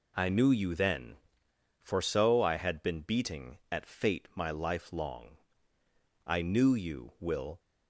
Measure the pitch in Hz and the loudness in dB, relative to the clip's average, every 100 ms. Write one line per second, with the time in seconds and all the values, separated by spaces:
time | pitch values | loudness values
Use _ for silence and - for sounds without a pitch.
0 | _ - 92 98 135 120 95 85 98 73 | _ -2 0 4 4 4 0 2 0 0
1 | 58 - _ _ _ _ _ _ - 95 | -8 -20 _ _ _ _ _ _ -2 -2
2 | - 104 110 120 95 80 87 80 90 82 | 0 2 4 4 2 0 -2 -2 -4 -4
3 | 76 113 - 78 62 64 _ 85 - - | -2 -2 -2 -8 -12 -18 _ -8 -8 -2
4 | 113 87 - - 80 76 82 87 - 82 | -2 -2 -8 -6 -4 -4 -2 -4 -6 -6
5 | 76 60 58 - _ _ _ _ _ _ | -6 -8 -16 -20 _ _ _ _ _ _
6 | _ _ - 87 85 107 131 123 85 69 | _ _ -4 -2 2 4 4 2 -2 -8
7 | 58 _ 85 76 69 85 _ _ | -12 _ -4 -2 -4 -12 _ _